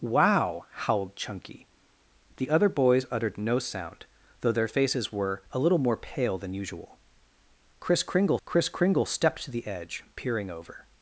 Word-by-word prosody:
"Wow!" - - +3
howled 100 -2 -2
Chunky; 95 -2 -9 0.7
The 130 - -3
other 160 +7 +5
boys 130 -5 +4
uttered 115 -3 -2
no 115 +4 +1
sound, 95 -9 -7 0.3
though 120 - +3
their 115 -1 +1
faces 130 0 +1
were 95 -2 -3
a 130 - -2
little 170 +6 +5
more 125 -6 +1
pale 120 -8 -3
than 95 -1 -7
usual. 100 -1 -9 0.8
Kris 175 -1 +3
Kringle 190 +2 +2
kris 170 -1 +2
Kringle 175 +3 +2
stepped 160 - +1
to 135 - -9
the 120 -1 -5
edge, 90 -5 -7
peering 115 -6 -3
over. 85 -1 -13
120 Hz, 160 wpm, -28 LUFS, 100-135 Hz, 0.8 s, other